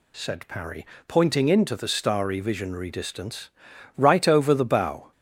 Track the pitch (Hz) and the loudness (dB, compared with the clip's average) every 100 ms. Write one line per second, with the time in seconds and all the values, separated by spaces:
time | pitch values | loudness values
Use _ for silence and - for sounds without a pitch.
0 | _ - - 90 - 101 82 78 - - | _ -12 -10 -10 -10 -12 -10 -12 -16 -20
1 | - 165 170 139 135 202 180 113 - - | 0 2 4 2 4 4 2 -4 -4 -2
2 | 117 104 98 95 104 95 95 90 90 90 | -2 -2 -2 -2 -4 -6 -6 -8 -8 -8
3 | - - 98 - - _ - - - - | -10 -10 -12 -12 -18 _ -20 -20 -18 2
4 | 139 175 - 151 143 139 120 113 82 73 | 4 6 4 4 4 2 2 0 0 -6
5 | - _ | -16 _